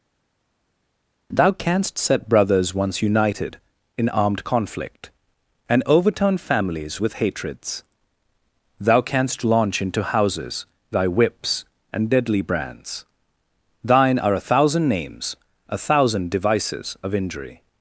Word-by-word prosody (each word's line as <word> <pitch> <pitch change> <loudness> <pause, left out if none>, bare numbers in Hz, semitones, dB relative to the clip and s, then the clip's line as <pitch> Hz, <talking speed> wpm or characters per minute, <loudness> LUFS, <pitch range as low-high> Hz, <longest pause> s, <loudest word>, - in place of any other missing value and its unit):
Thou 190 - +5
canst 185 +1 -1
set 135 - +1
brothers 95 -4 +4
once 95 -1 -2
united 105 -1 0 0.4
in 115 0 +1
armed 105 -3 0
conflict, 115 -6 -4 0.6
and 120 +2 +4
overturn 195 +4 +3
families 85 - -3
with 110 0 -2
hatreds; - - -5 1.0
thou 115 +3 +6
canst 130 0 -1
launch 115 -5 +2
into 95 +3 -2
houses 100 - -1 0.3
thy 95 0 +1
whips 115 +7 +1 0.3
and 110 0 -1
deadly 115 -6 +2
brands; 80 -9 -6 0.8
thine 130 0 +5
are 105 -3 +1
a 95 - -2
thousand 150 +1 +3
names, 80 -7 -4 0.3
a - - -4
thousand 115 -12 +1
devices 105 -1 -1
of 95 +2 -4
injury. 95 -3 -6
110 Hz, 115 wpm, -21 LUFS, 95-130 Hz, 1.0 s, thou